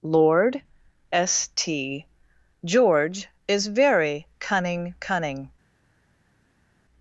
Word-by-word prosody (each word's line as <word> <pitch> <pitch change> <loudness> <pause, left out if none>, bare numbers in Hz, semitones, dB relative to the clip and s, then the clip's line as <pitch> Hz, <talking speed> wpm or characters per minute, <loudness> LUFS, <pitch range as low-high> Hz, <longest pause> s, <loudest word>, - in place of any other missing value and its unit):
LORD 160 - +3 0.5
S 175 +1 +2
T. 140 -2 -3 0.6
GEORGE 180 -3 +2 0.2
IS 200 +1 +1
VERY 190 - +2
CUNNING 175 -2 -3
CUNNING. 150 -8 -5
175 Hz, 70 wpm, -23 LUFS, 155-200 Hz, 0.6 s, LORD